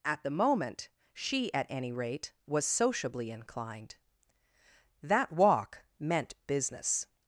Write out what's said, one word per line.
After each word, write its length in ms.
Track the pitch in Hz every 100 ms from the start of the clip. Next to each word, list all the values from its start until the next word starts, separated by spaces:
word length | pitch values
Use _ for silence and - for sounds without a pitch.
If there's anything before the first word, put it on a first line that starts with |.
At 220 | 147 151
the 80 | 143
moment, 580 | 151 254 254 123 - - _ _
she, 400 | - - 269 247
at 140 | 139 -
any 220 | 135 127
rate, 420 | 123 120 139 - _
was 200 | - 147
sociably 640 | - - 247 233 127 123 113
inclined. 680 | 113 117 - 113 110 110 - _ _ _ _ _ _ _ _ _ _
That 300 | 147 214 262
walk 520 | 160 202 131 98 - _ _
meant 340 | 156 165 135 - -
business. 600 | 139 127 123 - - - _